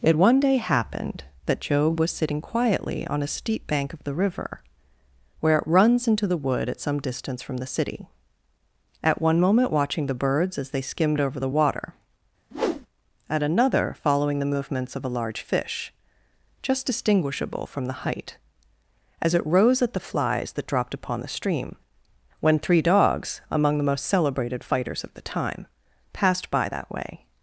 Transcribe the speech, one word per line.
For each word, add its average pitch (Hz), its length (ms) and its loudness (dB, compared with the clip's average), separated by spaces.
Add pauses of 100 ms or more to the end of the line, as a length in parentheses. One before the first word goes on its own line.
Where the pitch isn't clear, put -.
It 165 160 4
one 233 220 6
day 269 180 4
happened - 680 -2 (200)
that - 160 0
Job 151 380 2
was 165 100 2
sitting 151 320 -2
quietly 226 640 -2
on 147 160 -2
a 143 60 -4
steep - 400 -4
bank 143 260 -2
of 151 120 -12
the 143 100 -4
river - 480 -4 (800)
where 156 160 4
it - 80 0
runs 220 420 4
into 214 180 2
the 175 120 0
wood 127 320 -2
at - 100 -8
some 147 200 -2
distance 127 420 -6
from 127 160 -6
the 127 80 -4
city, - 420 -4 (960)
at 160 180 0
one 165 200 4
moment 214 300 4
watching 147 340 0
the 135 80 -2
birds 139 440 0
as 135 120 -6
they 135 100 -2
skimmed 151 400 0
over 139 180 -2
the 135 120 -2
water, 147 460 0 (1300)
at 151 160 0
another 165 560 2
following 143 400 2
the 139 40 0
movements 139 520 -2
of 135 80 -6
a 123 100 -2
large 113 260 -4
fish, - 520 -4 (720)
just 262 220 -2
distinguishable - 800 0
from 131 220 -6
the 131 180 -8
height, - 320 -6 (840)
as 165 120 2
it - 120 2
rose 214 340 4
at 240 120 0
the 180 80 -4
flies 120 520 -2
that - 140 -6
dropped 127 280 -2
upon 120 260 -4
the - 80 -8
stream; - 480 -4 (640)
when 156 180 4
three 175 240 4
dogs, 151 580 2 (120)
among 151 240 2
the 147 100 0
most 139 180 0
celebrated 135 600 0
fighters 127 400 -2
of - 100 -20
the - 80 -16
time, - 460 -6 (440)
passed - 380 0
by 117 180 0
that - 220 -8
way. - 380 -10 (160)